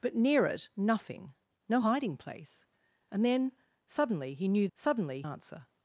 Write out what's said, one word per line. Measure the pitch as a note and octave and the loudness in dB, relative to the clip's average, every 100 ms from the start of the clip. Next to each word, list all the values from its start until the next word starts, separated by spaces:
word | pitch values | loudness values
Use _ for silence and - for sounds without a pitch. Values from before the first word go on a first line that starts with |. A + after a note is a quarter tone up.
But | A#3+ | -2
near | A3+ B3 C#4+ | 2 4 4
it, | G3 - - | 2 -2 -10
nothing.... | - G3+ A3 - - - - _ _ - | -4 0 0 -2 -16 -16 -20 _ _ 0
No | A#3+ | 2
hiding | G#3+ C4 B3+ C3+ | 2 0 -2 -6
place. | - - D3+ - _ _ _ _ _ | -12 -16 -18 -20 _ _ _ _ _
And | G3+ | 0
then, | A#3+ B3+ C4 _ _ _ _ | 2 2 0 _ _ _ _
suddenly, | - C#4+ F3 C3+ | -2 0 0 -4
he | C#3 F#3+ | -2 0
knew | G#3 G3 | 2 2
suddenly | _ D4 A#3+ D#3 C3+ | _ -2 0 -2 -4
answer. | D3 D3 - E3 B2+ _ | -8 -12 -14 -18 -20 _